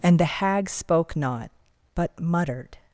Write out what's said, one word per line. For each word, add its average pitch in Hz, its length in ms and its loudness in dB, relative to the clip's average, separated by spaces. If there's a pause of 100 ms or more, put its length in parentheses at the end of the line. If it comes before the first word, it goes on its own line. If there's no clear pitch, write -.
And 175 160 6
the 170 60 4
hag 196 460 -2
spoke - 480 0
not 127 360 -4 (440)
but 175 240 -2
muttered. 165 600 -4 (140)